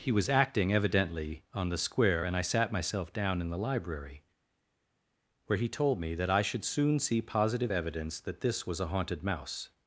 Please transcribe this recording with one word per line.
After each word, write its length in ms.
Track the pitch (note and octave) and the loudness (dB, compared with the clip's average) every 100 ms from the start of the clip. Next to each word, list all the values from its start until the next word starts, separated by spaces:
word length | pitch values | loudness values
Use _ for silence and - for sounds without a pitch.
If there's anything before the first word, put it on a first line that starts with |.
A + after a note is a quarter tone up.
He 80 | C3+ | 2
was 180 | G#2 F#2+ | 2 4
acting 440 | C3+ C#3 A2 F#2 | 4 4 2 4
evidently 680 | G#2 G2+ G2 F2 E2 D#2 D2+ _ | 4 4 4 2 -2 -6 -8 _
'on 160 | G#2 F2+ | -4 -2
the 80 | F2 | -2
square,' 480 | - - G#2+ E2+ | -2 2 4 4
and 100 | F2+ | 0
I 80 | F2+ | -2
sat 300 | F2+ A2+ A#2 | 0 0 0
myself 400 | F#2+ E2 G#2 F2 | -2 -2 -4 -4
down 300 | G#2+ G2 F2+ | -4 -2 0
in 80 | E2+ | -2
the 80 | F2 | -2
library, 640 | A#2 C3 E2+ D2+ C#2+ C#2+ _ _ _ _ _ _ _ _ _ _ _ _ _ | -2 -2 -4 -8 -8 -16 _ _ _ _ _ _ _ _ _ _ _ _ _
where 120 | G2+ | 0
he 120 | A#2 | 0
told 320 | - D3 G#2+ | 0 0 0
me 160 | E2 E2 | -2 -2
that 140 | F2+ | 2
I 120 | F#2+ | 2
should 220 | G#2+ G#2+ | 2 -4
soon 340 | - - D3 D3 | -4 0 2 2
see 240 | - A2+ | 2 -2
positive 500 | A2 A2 A2 A#2 A#2+ | 0 2 2 0 0
evidence 520 | F#2+ E2 D#2 D#2 - | 0 -2 -4 -6 -6
that 180 | - - | -8 -2
this 260 | B2 A2 - | -2 -2 -6
was 140 | E2 | -4
a 80 | F2 | -2
haunted 340 | F#2+ F#2 D#2+ | -2 -2 -2
mouse. 460 | F#2 D#2+ C#2+ - - _ | -2 -4 -6 -12 -12 _